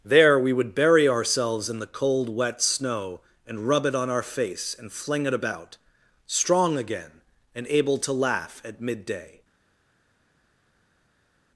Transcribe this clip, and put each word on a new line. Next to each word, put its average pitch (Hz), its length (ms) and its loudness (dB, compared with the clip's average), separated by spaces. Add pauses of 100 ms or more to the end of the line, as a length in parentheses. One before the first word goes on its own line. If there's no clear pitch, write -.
There 143 360 6
we 131 140 2
would 123 220 -2
bury 151 320 6
ourselves 113 600 0
in 113 100 -6
the 107 80 -8
cold, 135 420 -2
wet 120 320 -4
snow, 104 600 -4 (260)
and 110 200 -6
rub 143 180 2
it 135 100 0
on 127 140 -2
our 123 140 -2
face - 540 -6
and 107 140 -16
fling 147 340 -4
it 135 80 0
about, 107 440 -6 (480)
strong 175 520 2
again 104 440 -8 (340)
and 123 120 -8
able 143 320 2
to 139 140 -2
laugh 123 520 -2
at 110 160 -12
midday. 107 580 -8 (2250)